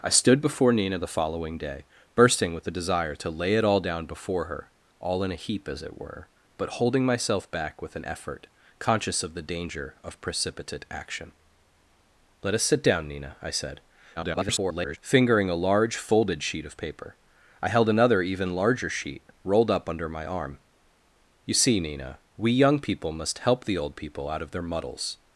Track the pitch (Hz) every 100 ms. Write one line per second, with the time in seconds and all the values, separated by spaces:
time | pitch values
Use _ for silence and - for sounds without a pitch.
0 | - - - 135 147 - 123 117 95 92
1 | 85 - 80 82 80 80 76 71 - _
2 | _ - 123 - 95 82 - 85 85 87
3 | 80 73 87 80 87 107 107 101 87 82
4 | 78 - - 92 80 73 - _ _ _
5 | 90 92 95 87 - 101 - 71 - -
6 | - - - _ _ - - - 120 131
7 | 127 120 - 98 - 85 76 - 80 80
8 | 71 80 - 71 - _ _ _ - 110
9 | - - 87 85 76 85 85 80 69 _
10 | 87 - - - - - 73 73 - 76
11 | - - 82 _ _ _ _ _ _ _
12 | _ _ _ _ 101 110 - 143 139 87
13 | 76 71 69 - 78 - 69 - _ _
14 | - 82 85 80 98 - 95 85 76 -
15 | - 135 123 110 95 85 92 101 113 -
16 | - 110 98 82 - 80 73 - 80 -
17 | - - _ _ _ _ 92 117 110 107
18 | 123 101 90 95 92 90 104 127 82 -
19 | - 69 - _ 92 104 110 92 - 82
20 | 82 80 78 90 73 71 _ _ _ _
21 | _ _ _ _ - 107 - 107 78 71
22 | 65 - _ - 113 123 139 147 127 95
23 | 82 80 80 - 123 123 - 90 73 -
24 | 78 - 71 78 78 92 85 82 62 -
25 | - - _